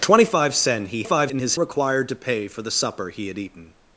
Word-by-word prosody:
Twenty 220 Hz, +4 st, +8 dB
five 145 Hz, -8 st, +1 dB
sen 120 Hz, -8 st, +2 dB
he 115 Hz, +1 st, -5 dB
five 145 Hz, +4 st, +1 dB
in 135 Hz, -1 st, -4 dB
his 125 Hz, +1 st, +1 dB
required 135 Hz, -6 st, 0 dB
to 130 Hz, -, -6 dB
pay 110 Hz, -6 st, -4 dB
for 105 Hz, +3 st, -12 dB
the 115 Hz, -, -8 dB
supper -, -, -1 dB
he 105 Hz, -2 st, -9 dB
had 95 Hz, -, -10 dB
eaten. 85 Hz, -5 st, -12 dB
125 Hz, 240 wpm, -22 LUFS, 105-145 Hz, -, Twenty